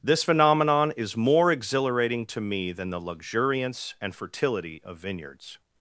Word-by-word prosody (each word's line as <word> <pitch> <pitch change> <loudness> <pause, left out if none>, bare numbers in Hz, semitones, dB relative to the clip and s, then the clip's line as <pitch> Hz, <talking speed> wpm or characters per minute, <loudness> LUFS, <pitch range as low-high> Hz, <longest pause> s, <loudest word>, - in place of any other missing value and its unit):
This 155 +4 +3
phenomenon 150 -2 +4
is 115 -1 -6
more 155 +9 +5
exhilarating 120 -3 0
to 115 - -8
me 100 -4 -4
than 90 +1 -8
the 90 -1 -6
luxuriance 120 +10 -3
and - - -6
fertility 80 -1 -4
of 90 -2 -15
vineyards. 85 -7 -11
115 Hz, 145 wpm, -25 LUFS, 90-145 Hz, -, more